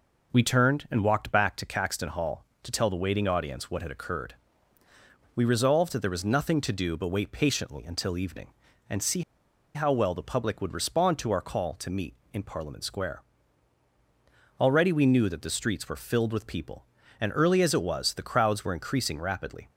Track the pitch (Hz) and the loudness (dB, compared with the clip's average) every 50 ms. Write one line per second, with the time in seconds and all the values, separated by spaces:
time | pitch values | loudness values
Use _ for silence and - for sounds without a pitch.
0 | _ _ _ _ _ _ - 123 117 - - 123 123 131 143 147 - - - 117 | _ _ _ _ _ _ 4 4 4 6 4 4 4 4 2 0 -4 -2 -2 2
1 | 98 104 107 104 - - - 104 104 92 - - - - - 107 95 - - - | 2 2 2 2 0 2 2 4 2 2 0 -6 -10 -4 -2 -2 -2 -2 -4 -4
2 | 92 78 78 87 82 78 60 - - _ _ _ - - - - 120 104 95 85 | -6 -6 -4 -4 -4 -4 -4 -6 -12 _ _ _ -12 -8 -2 0 0 0 0 0
3 | 92 95 101 104 104 95 90 87 78 71 65 - - - - 85 82 78 67 - | 0 0 0 2 2 2 0 0 -2 -4 -8 -10 -8 -6 -6 -6 -6 -8 -10 -12
4 | - - 90 76 62 - - _ _ _ _ _ _ _ _ _ _ _ - - | -8 -6 -6 -6 -6 -12 -16 _ _ _ _ _ _ _ _ _ _ _ -20 -20
5 | - - - _ _ _ _ 120 120 117 123 110 123 131 147 160 175 170 - 120 | -20 -20 -20 _ _ _ _ 0 2 4 4 4 4 4 4 4 2 0 -2 -2
6 | - 98 90 85 90 104 120 143 - - 165 147 - - 104 90 90 85 82 78 | -2 -2 -4 -2 0 2 2 2 2 2 0 0 0 -2 -2 -2 -2 -2 -2 -2
7 | 95 87 90 101 101 - - - 151 143 - - - - 73 71 57 80 87 - | -4 -2 -2 -2 -4 -4 -2 0 0 0 0 -2 -6 -8 -10 -12 -10 -8 -8 -6
8 | - 98 87 90 95 87 - - - - _ _ _ _ _ _ _ _ - 98 | -4 -4 -4 -4 -4 -6 -8 -12 -18 -18 _ _ _ _ _ _ _ _ -6 -4
9 | - - - 185 160 _ _ _ _ _ _ _ _ _ - 147 156 147 139 120 | -2 -2 -2 -4 -6 _ _ _ _ _ _ _ _ _ -6 0 2 2 4 4
10 | 110 92 90 90 87 - - 127 117 110 98 - 101 87 85 85 - - - - | 4 2 2 -2 -6 -2 -4 -2 -2 -2 -4 -2 -6 -6 -4 -4 -6 -2 2 2
11 | 180 190 123 - - 117 101 87 - - - 113 92 80 - - - - 90 98 | 2 4 2 0 0 0 0 0 -2 -2 -4 -2 -2 -2 -6 -6 -6 -6 -4 -4
12 | 87 67 - _ _ _ - 104 101 - - 82 78 73 64 - - - - 101 | -4 -6 -10 _ _ _ -8 -8 -8 -6 -8 -8 -8 -8 -10 -10 -10 -8 -6 -4
13 | 95 82 - - _ _ _ _ _ _ _ _ _ _ _ _ _ _ _ _ | -6 -6 -6 -12 _ _ _ _ _ _ _ _ _ _ _ _ _ _ _ _
14 | _ _ _ _ _ _ _ _ _ _ _ - 123 135 135 156 175 190 165 147 | _ _ _ _ _ _ _ _ _ _ _ 2 4 6 6 6 4 4 4 6
15 | 143 131 127 127 110 95 85 78 - 80 - - - 120 98 - - - 80 - | 6 6 8 6 6 4 0 -2 -6 -6 -6 -2 -2 -2 -2 -2 -4 -8 -8 -10
16 | - - 120 117 113 113 113 107 - - - 87 - - - - - _ _ _ | -4 0 0 2 2 2 -2 -4 -4 -4 -6 -6 -6 -8 -14 -16 -18 _ _ _
17 | _ - - - 117 104 - - 156 175 185 185 180 151 123 131 85 87 80 67 | _ -20 -8 -4 -4 -2 2 2 4 4 4 4 4 2 2 0 0 0 -2 -2
18 | 65 - - - - - - 123 113 107 107 101 - 104 90 80 - - - 131 | -2 -4 -4 -4 -10 0 2 4 4 4 2 0 -2 -4 -4 -4 -4 -2 -2 -2
19 | 117 - 82 73 82 92 95 - 76 67 - 82 - - _ | -2 -2 -6 -4 -4 -4 -4 -4 -6 -10 -10 -12 -18 -18 _